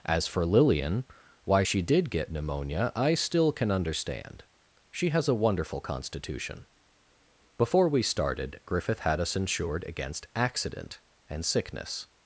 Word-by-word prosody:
As 80 +1 +1
for 90 -2 -1
Lillian, 100 - +4 0.4
why 95 0 +4
she 95 0 +2
did 150 - +3
get 80 -1 -3
pneumonia, 75 +6 -3
I 140 +8 +3
still 160 -2 +3
can 115 -7 -1
understand. 85 -5 -3 0.5
She 175 -1 0
has 160 -2 +1
a 130 - +5
wonderful 105 -8 0
constitution. 65 - -7 0.9
Before 175 +10 +5
we 135 -6 +2
started, - - -1
Griffith - - -2
had 80 +2 +1
us 85 - -1
insured 95 -1 -1
against - - -7
accident, - - -2 0.3
and 80 +2 -7
sickness. - - -2
95 Hz, 135 wpm, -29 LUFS, -, 0.9 s, a